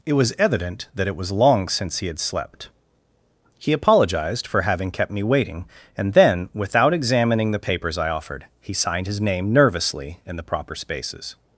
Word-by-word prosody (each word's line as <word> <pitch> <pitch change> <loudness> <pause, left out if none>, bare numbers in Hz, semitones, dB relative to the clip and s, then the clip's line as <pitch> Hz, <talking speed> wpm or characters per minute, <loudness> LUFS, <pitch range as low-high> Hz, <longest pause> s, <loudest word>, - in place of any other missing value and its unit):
It 150 - -1
was 135 -5 +3
evident 90 - 0
that 95 -1 -2
it 100 - -3
was 95 0 -7
long 105 - +4
since - - -2
he - - -5
had - - -9
slept. - - -5 0.9
He 150 - -1
apologized 215 +8 +2
for - - +1
having 95 -1 -2
kept 85 - -3
me 100 -1 -5
waiting 105 -7 0 0.3
and 100 0 -3
then, 90 -1 +6
without 105 - +3
examining 115 -7 +1
the 105 - -2
papers 85 -4 -3
I 80 - -1
offered, 80 -1 -7 0.2
he - - -10
signed 90 +2 -1
his 105 0 -5
name 100 -1 -1
nervously 110 - +2
in 90 -2 -10
the 85 - -9
proper - - -7
spaces. - - -8
100 Hz, 180 wpm, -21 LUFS, 90-125 Hz, 0.9 s, then